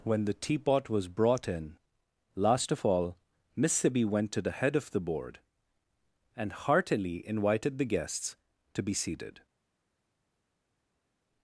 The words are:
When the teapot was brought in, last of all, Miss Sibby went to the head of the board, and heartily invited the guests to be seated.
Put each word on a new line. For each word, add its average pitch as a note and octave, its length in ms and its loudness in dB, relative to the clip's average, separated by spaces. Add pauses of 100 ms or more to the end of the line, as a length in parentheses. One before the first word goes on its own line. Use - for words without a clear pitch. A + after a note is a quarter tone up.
When G#2+ 220 0
the G2+ 80 0
teapot C3+ 560 0
was G2+ 180 0
brought A2+ 400 2
in, E2 300 -6 (580)
last A2 360 4
of - 120 -2
all, F2+ 340 2 (380)
Miss D3+ 160 2
Sibby B2+ 320 2
went G#2 280 0
to G#2+ 100 -2
the F2+ 160 -4
head C3+ 180 0
of D3 140 -2
the G2+ 120 -2
board, D2 380 -6 (1000)
and G#2 160 -4
heartily A2 760 0
invited A2 500 0
the C#3 60 0
guests G2 540 -4 (360)
to G#2+ 80 -2
be G2 120 -2
seated. - 480 -6 (2000)